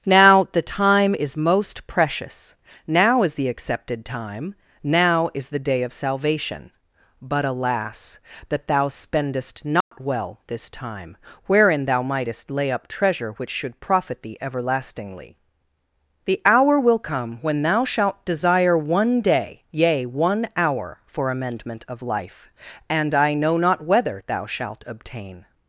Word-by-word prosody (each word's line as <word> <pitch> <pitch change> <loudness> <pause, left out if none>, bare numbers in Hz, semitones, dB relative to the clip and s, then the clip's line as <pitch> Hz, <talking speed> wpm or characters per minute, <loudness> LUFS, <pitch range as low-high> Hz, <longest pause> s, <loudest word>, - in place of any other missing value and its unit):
Now 195 0 +8
the 170 - 0
time 200 0 +3
is 145 -5 -1
most 175 +6 +1
precious. - - -1 0.3
Now 200 +10 +4
is 165 -7 +1
the 140 -3 -2
accepted 120 -1 -2
time, 120 - -9 0.3
now 165 +2 +3
is 135 -1 -3
the 145 - -4
day 135 -2 -1
of 125 0 -6
salvation. 145 +3 -1 0.5
But 145 +2 -2
alas! 125 -5 -2 0.3
that 145 0 -4
thou 140 -2 +1
spendest 140 -2 0
not 150 -2 -2
well 135 -2 -5
this 115 -1 -1
time, 105 - -11 0.3
wherein 195 -8 +4
thou 125 -2 +1
mightest 125 -3 -4
lay 140 -1 -2
up 125 - -5
treasure 170 - -1
which 125 +3 -10
should 130 -3 -5
profit 185 -1 -1
thee 110 0 -13
everlastingly. 125 -7 -4 0.9
The 190 - -1
hour 270 +7 +6
will 235 -3 +3
come 120 - -7
when 150 -2 -2
thou 200 +10 +2
shalt 205 -6 0
desire 175 0 +3
one 200 +11 +1
day, 205 -5 0
yea, 160 -5 +1
one 175 - -1
hour, 150 -7 -2
for 135 -3 -4
amendment 120 -3 -8
of 125 0 -12
life, 105 -7 -7 0.4
and 155 -1 0
I 145 +1 +3
know 155 +3 +1
not 175 -2 +1
whether 180 - +1
thou - - -4
shalt - - -6
obtain. 110 -5 -13
145 Hz, 145 wpm, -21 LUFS, 125-180 Hz, 0.9 s, Now